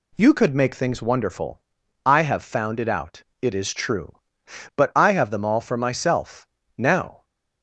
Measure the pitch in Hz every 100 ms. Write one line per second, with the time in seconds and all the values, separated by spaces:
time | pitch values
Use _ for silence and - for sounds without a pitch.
0 | _ - 233 302 190 135 131 - 127 117
1 | 113 127 101 - 73 60 _ _ _ _
2 | 131 147 151 98 - 120 110 117 113 95
3 | 69 - _ _ 127 98 98 - - 101
4 | 73 _ _ _ _ - - - 139 143
5 | 185 185 117 104 104 110 - 120 120 123
6 | 170 143 - - _ _ _ - 123 175
7 | - - _ _ _ _